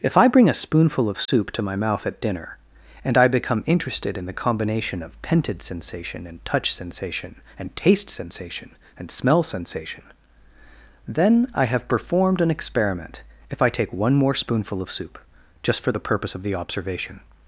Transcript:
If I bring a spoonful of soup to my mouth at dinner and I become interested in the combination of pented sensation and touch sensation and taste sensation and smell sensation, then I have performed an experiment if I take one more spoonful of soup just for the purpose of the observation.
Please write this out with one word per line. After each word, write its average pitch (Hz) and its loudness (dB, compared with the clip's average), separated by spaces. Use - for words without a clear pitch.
If - 4
I 208 8
bring 247 8
a 123 4
spoonful 156 2
of 98 -6
soup 110 2
to - -4
my 98 -2
mouth 104 0
at 95 -6
dinner 92 -4
and 127 4
I 127 8
become 120 0
interested 117 0
in 90 -6
the 95 -8
combination 107 -2
of - -16
pented 151 0
sensation 87 -8
and 85 -16
touch - -2
sensation 90 -8
and 90 -10
taste - 2
sensation - -10
and 87 -10
smell 156 2
sensation, - -8
then 214 4
I 135 2
have 120 -2
performed 185 2
an 165 2
experiment 104 -2
if - -4
I 127 6
take 113 -2
one 107 2
more 139 4
spoonful 104 -2
of 90 -8
soup - -10
just - 0
for 131 0
the 107 -2
purpose 104 -2
of 95 -8
the 101 -2
observation. 90 -6